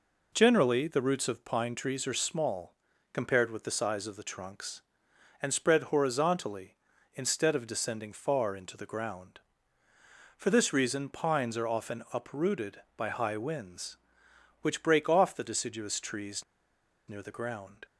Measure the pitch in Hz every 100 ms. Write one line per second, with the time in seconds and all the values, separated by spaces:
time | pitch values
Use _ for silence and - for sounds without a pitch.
0 | _ _ _ - 226 226 127 123 160 143
1 | 127 135 - 113 - 117 120 120 139 131
2 | 135 117 - 160 147 92 85 _ _ _
3 | _ - 120 127 117 110 - - 107 104
4 | 107 101 - - 95 101 - - _ _
5 | _ _ - _ 139 - - 160 - 147
6 | 139 123 165 175 110 101 95 _ _ _
7 | _ - 127 - 160 147 113 107 - 110
8 | 107 - - 139 110 98 92 - 104 110
9 | 113 92 92 - _ _ _ _ _ _
10 | - - - _ 196 233 - 139 127 139
11 | 139 - 165 151 120 113 113 113 - 117
12 | - 120 - 135 180 196 101 - _ -
13 | 107 - 110 107 127 156 95 87 - -
14 | _ _ _ - _ _ 156 - 160 156
15 | 156 170 180 - 110 107 117 107 104 -
16 | - 107 101 101 - _ _ _ _ _
17 | - 104 98 - 120 110 95 104 -